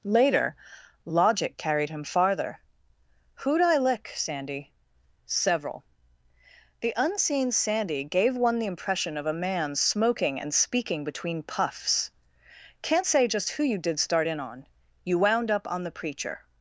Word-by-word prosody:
Later, 235 +7 +3 0.5
logic 175 +5 +2
carried 150 -1 -1
him 150 -1 -8
farther. 185 +6 0 0.8
"Who'd 295 +5 +1
I 340 -3 +5
lick, 255 -4 0
Sandy?" 140 -1 -5 0.5
"Several." - - 0 1.0
The 230 0 -2
unseen 280 - +1
Sandy 215 - +1
gave 185 - +2
one 240 -1 +2
the 230 - -2
impression 185 -3 -3
of 150 +1 -5
a 155 +1 -2
man 175 -5 -2
smoking 215 - +2
and 150 0 -4
speaking 225 -11 +2
between 160 +2 -5
puffs. - - 0 0.7
"Can't 340 +4 +1
say 285 -9 +4
just 210 -3 -1
who 300 - -2
you 230 -8 0
did 165 -2 -2
start 165 0 +2
in 160 -2 -3
on. 130 0 -11 0.4
You 180 -1 0
wound 220 +5 +3
up 205 -1 0
on 180 0 -4
the 170 - -8
preacher." 150 -3 -6
185 Hz, 145 wpm, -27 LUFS, 155-235 Hz, 1.0 s, I